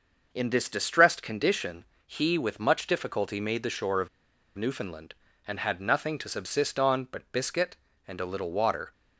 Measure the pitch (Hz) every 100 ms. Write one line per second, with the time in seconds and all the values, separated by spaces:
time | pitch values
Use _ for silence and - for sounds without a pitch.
0 | _ _ _ 120 123 123 - - - -
1 | 165 - - 107 156 202 92 87 - _
2 | _ - 156 170 113 - 110 - - 175
3 | - 110 101 101 104 117 117 - 101 95
4 | 90 _ _ _ _ 101 117 135 98 80
5 | 80 - _ _ - 98 107 92 98 143
6 | 156 151 101 107 95 - 147 - 135 131
7 | 127 - _ 123 131 165 175 - _ _
8 | - 92 92 95 90 90 110 82 87 _
9 | _